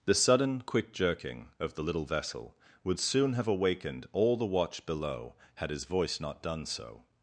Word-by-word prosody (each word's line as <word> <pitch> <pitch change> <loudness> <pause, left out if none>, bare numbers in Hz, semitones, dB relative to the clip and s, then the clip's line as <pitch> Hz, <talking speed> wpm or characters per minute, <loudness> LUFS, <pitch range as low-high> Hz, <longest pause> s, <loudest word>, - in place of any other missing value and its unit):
The 100 - +6
sudden 130 +5 +6
quick 115 -2 -1
jerking 85 -11 -2
of - - -3
the 75 - -6
little 85 -1 -1
vessel - - -4 0.3
would 90 -2 0
soon 135 0 +4
have 120 -2 -1
awakened 90 -10 0
all 120 +2 +4
the 115 - -1
watch 90 -5 -1
below 75 -6 -5 0.2
had 80 - -5
his 75 - -4
voice 90 +1 0
not - - -7
done 80 -2 -5
so. - - -7
95 Hz, 185 wpm, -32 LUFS, 80-120 Hz, 0.3 s, The